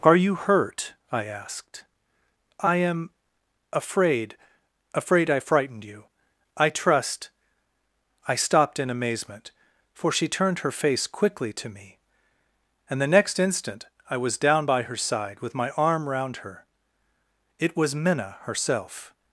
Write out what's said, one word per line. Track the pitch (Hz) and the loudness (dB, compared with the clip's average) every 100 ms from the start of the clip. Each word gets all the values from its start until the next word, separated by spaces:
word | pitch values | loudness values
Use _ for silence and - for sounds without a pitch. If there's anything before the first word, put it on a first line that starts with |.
"Are | 156 | 8
you | 175 190 | 8 4
hurt?" | 185 - 196 107 - - - _ | 0 2 2 2 -6 -14 -16 _
I | 120 | -6
asked. | 107 101 101 - _ - _ _ _ _ _ _ _ - | -6 -12 -12 -16 _ -20 _ _ _ _ _ _ _ -4
"I | 190 175 | 0 2
am | 175 170 165 _ _ _ _ _ _ | 0 -2 -8 _ _ _ _ _ _
afraid | 156 - - 180 127 110 - _ _ _ _ _ | -6 -2 2 2 2 -2 -12 _ _ _ _ _
afraid | 151 - 180 156 | -6 2 2 4
I | 139 | 0
frightened | - 156 135 113 | 4 2 2 -10
you. | 104 104 _ _ _ _ _ - | -16 -18 _ _ _ _ _ 0
I | 156 | 0
trust" | - 180 143 - - - _ _ _ _ _ _ _ _ _ - | 2 4 4 2 -10 -14 _ _ _ _ _ _ _ _ _ -4
I | |
stopped | 127 - 165 147 - | -2 4 4 4 0
in | 131 | -4
amazement, | 123 120 113 - 104 - _ _ _ _ | -2 -2 -4 -8 -16 -20 _ _ _ _
for | - 170 | -4 -2
she | - 160 | 0 -2
turned | - 190 175 | 0 0 0
her | 139 | -4
face | - 147 123 | -2 0 0
quickly | - - 208 - 113 | -4 -2 -2 0 -8
to | - 120 | -8 -14
me, | 101 98 _ _ _ _ _ _ _ _ _ _ | -16 -20 _ _ _ _ _ _ _ _ _ _
and | 135 | -2
the | 139 | 4
next | 185 202 - | 4 4 0
instant | 185 180 - 104 - _ _ | 0 -2 -8 -14 -20 _ _
I | 131 | -4
was | 123 - | -4 2
down | 147 156 | 2 4
by | 143 127 | 2 0
her | 117 | -2
side | 117 - 117 101 101 | -8 -4 -4 -6 -8
with | 123 | -8
my | 131 123 | -4 -4
arm | - 156 165 143 | 0 0 0 -4
round | 131 131 120 98 | -4 -6 -8 -14
her. | 92 _ _ _ _ _ _ _ _ _ _ | -18 _ _ _ _ _ _ _ _ _ _
It | 165 | -4
was | 170 151 | 0 -2
Minna | 147 170 156 98 98 | 0 0 0 -4 -10
herself. | - 107 - 120 90 - - _ _ | -8 -4 -2 -2 -2 -16 -18 _ _